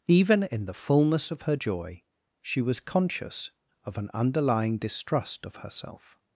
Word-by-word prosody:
Even 195 +4 +7
in 105 -3 -4
the 95 - -8
fullness 150 +3 +3
of 160 - -7
her 150 -2 +1
joy, 90 -10 -4 0.4
she 130 - -1
was 125 -1 0
conscious 185 -1 -2 0.3
of 105 +1 -10
an 100 -1 -5
underlying 115 -2 +1
distrust 110 0 -2
of - - -13
herself. - - -10
125 Hz, 150 wpm, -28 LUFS, 105-155 Hz, 0.4 s, Even